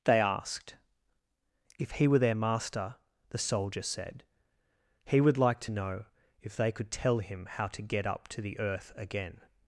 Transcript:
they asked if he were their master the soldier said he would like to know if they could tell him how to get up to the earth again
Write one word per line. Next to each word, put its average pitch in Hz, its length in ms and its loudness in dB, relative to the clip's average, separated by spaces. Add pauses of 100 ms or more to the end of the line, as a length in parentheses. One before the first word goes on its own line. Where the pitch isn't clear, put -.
they 117 140 8
asked - 580 -2 (1000)
if - 140 -6
he 147 160 2
were 139 120 6
their 117 160 4
master 110 600 -2 (340)
the - 80 -6
soldier 101 460 -2
said - 400 -8 (800)
he 139 160 4
would 143 160 6
like 123 240 4
to - 100 -8
know 98 360 -4 (360)
if - 140 -12
they 113 160 2
could 107 200 -6
tell 120 280 2
him 95 300 -8
how 107 180 -4
to - 140 -10
get 104 260 -2
up - 220 -4
to - 120 -8
the 104 180 -6
earth 101 360 -4
again 95 460 -8 (260)